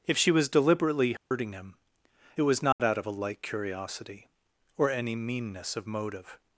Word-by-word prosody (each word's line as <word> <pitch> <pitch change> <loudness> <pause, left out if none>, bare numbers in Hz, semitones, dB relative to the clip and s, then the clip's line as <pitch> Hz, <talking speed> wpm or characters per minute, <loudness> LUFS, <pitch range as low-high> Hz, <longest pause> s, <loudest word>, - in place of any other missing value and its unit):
If 165 - +2
she 180 - +7
was 155 -4 +4
deliberately 150 -4 +4
hurting 125 -4 -5
him 95 -1 -15 0.6
it 155 - +2
was 135 -2 +3
not 130 -3 +3
out 110 -2 +3
of - - -7
a - - -3
light 100 0 -6
curiosity 100 -1 -7 0.5
or 140 -2 +3
any 120 -3 -3
meanness 115 -6 -5
of - - -8
motive. 105 -3 -7
115 Hz, 175 wpm, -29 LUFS, 100-140 Hz, 0.6 s, she